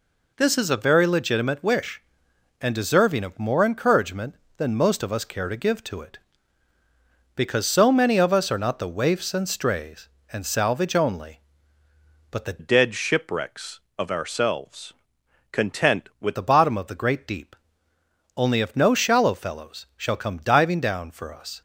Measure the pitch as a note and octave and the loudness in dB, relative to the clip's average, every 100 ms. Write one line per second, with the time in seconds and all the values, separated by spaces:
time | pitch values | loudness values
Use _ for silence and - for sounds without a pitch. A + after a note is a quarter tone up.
0 | _ _ _ _ C4+ - F#3+ B2 C#3+ D#3+ | _ _ _ _ 0 2 0 0 4 4
1 | F3 F3 - A#2 A#2+ C#3+ G3 A#3+ - - | 4 0 0 0 0 -2 0 0 -2 -14
2 | _ _ _ _ _ _ B2+ A2+ G2+ E3 | _ _ _ _ _ _ -4 -2 2 4
3 | A3+ C3+ F#2+ - A2 C#3 G#3+ A3+ B3 F#3 | 4 0 -6 -6 -2 2 0 0 2 2
4 | F#2 F#2 A#2+ - _ _ C#3+ A2 F3+ - | 0 -8 -10 -12 _ _ -2 2 2 2
5 | G2+ A2 - - F#2 A2+ G3+ A3 - F2+ | -4 -4 -6 -6 -6 -4 -4 -4 -8 -12
6 | D2 - _ _ _ _ _ _ _ _ | -12 -20 _ _ _ _ _ _ _ _
7 | _ _ _ - B2+ A2+ - - A#3 C4 | _ _ _ -4 -2 -2 0 4 6 6
8 | B3 G#3 F3+ F#3+ F3+ G2+ G#2+ - F#2+ F2 | 4 4 4 2 0 -2 -2 -4 -6 -2
9 | C#3 F3+ - F#3 F#3+ - B2+ F2+ D2+ D#2 | -2 -2 -4 -6 -4 -2 -2 -2 -6 -18
10 | - _ _ G#2+ F#2 - G#2+ C3 F3+ F3 | -20 _ _ -10 -4 0 0 0 0 0
11 | D3 F2 D#2 - _ _ _ _ _ _ | 0 -2 -12 -20 _ _ _ _ _ _
12 | _ _ _ A2+ - F2+ D#2+ A#2+ B2 G#2 | _ _ _ -10 -8 -12 2 4 4 -2
13 | - D#3 - E2+ C2+ - - - _ - | -2 -2 -2 -8 -8 -12 -16 -18 _ -8
14 | F2+ F2+ D#2+ - A#2 D#2 C2+ - - _ | -6 -4 -6 -2 -2 -2 -10 -20 -20 _
15 | _ _ _ _ _ - G#2 - D3+ G2+ | _ _ _ _ _ -4 -4 0 2 2
16 | - _ G#2 G2 F#2+ C#3+ D#3+ G#2+ F2+ F2+ | -4 _ -6 -4 2 4 4 0 -6 -4
17 | A#2 C#3 - F#2+ D2 - _ _ _ _ | -4 -4 -6 -10 -10 -20 _ _ _ _
18 | _ _ _ - B2+ A#2+ G#2+ C3 F3 B3 | _ _ _ -2 2 2 0 2 4 4
19 | - A#3+ F#3 F#2+ F#2+ D#2 D#2 - - _ | 2 4 4 0 -8 -10 -14 -18 -20 _
20 | - G#2 A2 E2+ D#2 C3 E3 F3 B2 F#2 | -4 -4 -4 -4 4 4 4 0 -2 -4
21 | E2 - D#2 D2+ - - | -10 -12 -14 -14 -16 -14